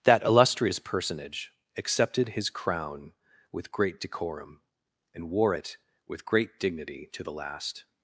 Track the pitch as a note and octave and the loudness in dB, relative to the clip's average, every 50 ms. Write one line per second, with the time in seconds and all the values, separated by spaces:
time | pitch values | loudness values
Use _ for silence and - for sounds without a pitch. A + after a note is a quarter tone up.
0 | _ B2+ A#2 A2 - A2 A2+ A#2+ B2+ B2+ - - A#2+ G2 F2+ - _ - - F#2 | _ 8 6 6 6 6 8 8 8 8 4 0 0 0 0 -2 _ -4 -4 -2
1 | - - F2 D2 D2 D2 - - - - _ _ _ _ _ - - - - - | -2 -2 -6 -6 -8 -10 -10 -12 -12 -14 _ _ _ _ _ -8 -4 -2 2 2
2 | A#2+ - - C3 B2 A2 - A2+ G#2 - _ - - G2 F2 E2 D#2 D2 D2 C#2+ | 2 2 4 0 0 0 0 -4 -4 -4 _ -4 -2 -2 -2 -2 -4 -6 -8 -10
3 | D2 D#2+ _ _ _ _ _ _ _ _ - E2+ - - - - G2+ F#2+ E2 - | -14 -18 _ _ _ _ _ _ _ _ -10 -10 -10 -8 0 0 0 0 0 -8
4 | - F2+ - - F2 E2 D#2 D2+ C#2+ C#2+ D2 _ _ _ _ _ _ _ _ _ | -12 -10 -6 -6 -6 -6 -6 -8 -12 -16 -18 _ _ _ _ _ _ _ _ _
5 | _ _ _ E2+ E2+ D#2+ F2 G#2 A2+ G#2 F2+ D2+ - - - _ _ _ _ _ | _ _ _ -12 -8 -4 0 2 2 2 2 0 -4 -10 -16 _ _ _ _ _
6 | _ - - - - - - A2 A2+ - _ _ - F#2+ E2+ D#2 D2 C#2+ C#2+ C2+ | _ -12 -12 -12 -4 0 2 2 2 0 _ _ -2 -2 -2 -4 -10 -10 -12 -14
7 | D2+ - - - F2+ D#2+ D2 D2+ D2 C#2+ D2 D2+ - - - - - _ _ _ | -14 -16 -14 -10 -10 -8 -8 -8 -8 -8 -10 -8 -10 -10 -12 -12 -20 _ _ _